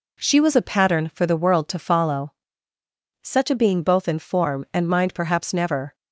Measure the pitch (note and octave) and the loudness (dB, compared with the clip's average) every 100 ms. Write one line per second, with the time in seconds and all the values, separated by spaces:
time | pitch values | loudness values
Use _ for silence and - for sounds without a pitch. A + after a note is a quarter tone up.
0 | _ _ - C#4+ D4+ C4+ - G#3 F#3+ E3 | _ _ 0 2 4 2 0 0 2 0
1 | D#3+ - F3 E3 F3 F3 D3+ E3+ - E3+ | -2 -4 -2 0 2 0 -2 -10 0 0
2 | D#3+ C#3 C#3+ _ _ _ _ _ _ _ | 2 -2 -6 _ _ _ _ _ _ _
3 | _ _ - B3+ C4 B3 A3 F3+ E3 F#3 | _ _ -2 -2 0 2 2 2 2 2
4 | - D#3 - F3+ D#3 C#3 C#3+ F3+ E3+ F3+ | 0 -4 -2 -2 0 -2 -4 -2 0 0
5 | F#3 - E3+ E3+ - F3+ F3 C#3+ C3+ _ | 0 -2 -2 -2 -2 -4 -2 -2 -6 _
6 | _ | _